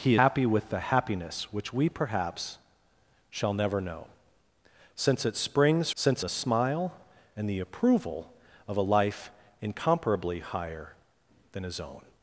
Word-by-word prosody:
He 130 Hz, -4 st, +5 dB
happy 135 Hz, 0 st, +6 dB
with 110 Hz, -1 st, +1 dB
the 110 Hz, -, -2 dB
happiness 95 Hz, -8 st, -1 dB
which 105 Hz, +2 st, -6 dB
we 145 Hz, +6 st, +3 dB
perhaps 105 Hz, -, -3 dB, 0.7 s
shall 105 Hz, -, -1 dB
never 100 Hz, -1 st, 0 dB
know, 85 Hz, -3 st, -9 dB, 0.9 s
since -, -, +2 dB
it -, -, -1 dB
springs 150 Hz, +2 st, +4 dB
since 135 Hz, -3 st, +2 dB
the -, -, -3 dB
smile 140 Hz, +8 st, +1 dB, 0.4 s
and 105 Hz, -1 st, -4 dB
the 95 Hz, -2 st, -2 dB
approval 230 Hz, -, +1 dB, 0.4 s
of 100 Hz, -, -6 dB
a 100 Hz, -, +3 dB
life 105 Hz, +1 st, +2 dB, 0.3 s
incomparably 105 Hz, -, 0 dB
higher 80 Hz, -3 st, -8 dB, 0.6 s
than 100 Hz, -, -8 dB
his 90 Hz, -1 st, -6 dB
own." -, -, -12 dB
105 Hz, 135 wpm, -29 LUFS, 95-135 Hz, 0.9 s, happy